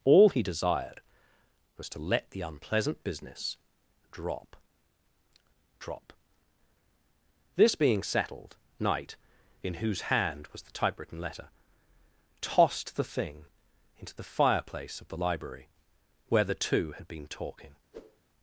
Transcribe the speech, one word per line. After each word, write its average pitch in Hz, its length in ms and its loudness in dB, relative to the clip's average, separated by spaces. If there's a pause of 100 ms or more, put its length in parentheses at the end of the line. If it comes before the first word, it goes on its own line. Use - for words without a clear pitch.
All 180 260 10
he 131 160 2
desired 82 580 -2 (760)
was 80 120 -12
to - 100 -12
let 90 320 -2
the 95 100 -8
unpleasant 98 600 -2
business - 540 -8 (540)
drop - 440 -8 (1200)
drop. - 340 -10 (1400)
This 220 200 6
being 117 280 4
settled, - 540 -4 (240)
Knight, 76 340 0 (480)
in 90 120 -2
whose 110 340 -4
hand 85 420 0
was - 120 -16
the - 80 -20
typewritten 90 500 -4
letter, 85 300 -10 (920)
tossed - 560 2
the 135 80 -2
thing 78 400 -6 (520)
into - 180 -16
the - 80 -12
fireplace 92 760 0
of - 80 -16
the 82 100 -10
library, 78 540 -4 (600)
where 107 160 4
the 95 100 -2
two 85 380 0
had - 160 -14
been 76 200 -10
talking. 71 480 -10 (680)